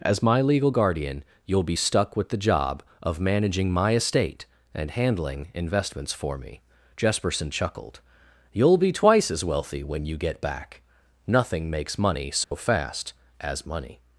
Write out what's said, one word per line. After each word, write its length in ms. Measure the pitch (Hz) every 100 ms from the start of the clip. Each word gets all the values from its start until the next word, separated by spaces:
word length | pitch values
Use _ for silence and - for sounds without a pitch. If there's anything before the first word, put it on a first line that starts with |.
As 220 | - 101
my 180 | 117 123
legal 300 | 135 143 139
guardian 520 | 123 101 80 71 69 - _
you'll 180 | - 98
be 120 | 82
stuck 420 | 85 - 104 104 107
with 140 | 98
the 60 | 107
job 460 | 104 82 67 67 _ _
of 180 | - 80
managing 500 | 95 104 104 90 95
my 240 | 90 101
estate 520 | 117 - 139 82 - - _ _
and 160 | - 76
handling 580 | - 127 95 73 69 85
investments 580 | - 85 101 - - 71
for 260 | - 73 69
me." 240 | 62 - _ _ _ -
Jesperson 540 | 110 - 92 - 78
chuckled. 500 | - 90 - 55 - _ _ - _ _
"You'll 260 | 98 143 180
be 140 | 190
twice 380 | - 160 220 -
as 140 | 82
wealthy 400 | 90 73 - 69
when 220 | 71 73 76
you 100 | 78
get 240 | 85 73
back! 420 | 76 73 - - _ _ _ _ -
Nothing 440 | 123 120 87 80
makes 280 | 78 73 -
money 320 | 101 71 69
so 260 | - - -
fast 560 | - 101 65 - - - _ _
as 260 | 73 69 73
money." 340 | 80 - - _